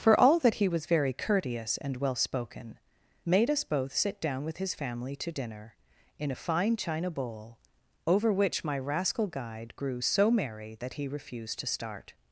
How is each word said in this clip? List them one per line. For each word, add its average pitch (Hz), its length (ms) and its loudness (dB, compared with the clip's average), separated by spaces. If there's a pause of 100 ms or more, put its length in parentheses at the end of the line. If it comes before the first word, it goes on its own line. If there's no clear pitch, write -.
For 220 180 6
all 311 200 8
that 240 160 4
he 202 120 2
was 170 200 -2
very 143 260 2
courteous 123 640 -2
and 135 200 -4
well 131 180 0
spoken, 120 640 -4 (440)
made 208 280 4
us 294 120 0
both 139 320 -2
sit - 240 -2
down 139 240 -2
with 156 140 -6
his 185 160 -4
family 127 440 -4
to - 140 -6
dinner, 113 440 -8 (420)
in 147 140 -2
a 127 140 -6
fine 190 340 2
china 170 320 -2
bowl, 117 480 -6 (480)
over 208 260 4
which 196 320 0
my 143 140 0
rascal 156 480 0
guide 117 500 -6
grew 131 240 -2
so 202 320 4
merry 110 460 0
that 127 180 -6
he 143 140 -2
refused 127 500 -6
to - 80 -8
start. - 460 -6 (200)